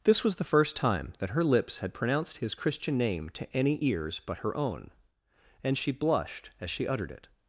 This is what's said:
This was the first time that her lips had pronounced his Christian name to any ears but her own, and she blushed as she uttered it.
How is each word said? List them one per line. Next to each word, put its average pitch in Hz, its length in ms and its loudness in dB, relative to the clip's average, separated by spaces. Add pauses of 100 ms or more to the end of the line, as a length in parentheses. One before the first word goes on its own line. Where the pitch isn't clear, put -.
This 214 200 6
was 202 140 2
the - 140 -4
first 151 240 4
time 90 440 0
that 95 120 -4
her 147 120 0
lips 131 340 2
had 95 160 -4
pronounced 139 440 -2
his 113 180 -4
Christian - 420 -2
name 90 340 0
to - 240 -12
any 139 260 2
ears 82 440 -2
but 90 120 -6
her - 180 -4
own, 104 360 -4 (720)
and 135 160 0
she - 140 -2
blushed 135 600 -2 (100)
as 87 80 -6
she - 180 -4
uttered 107 240 -4
it. - 160 -16 (200)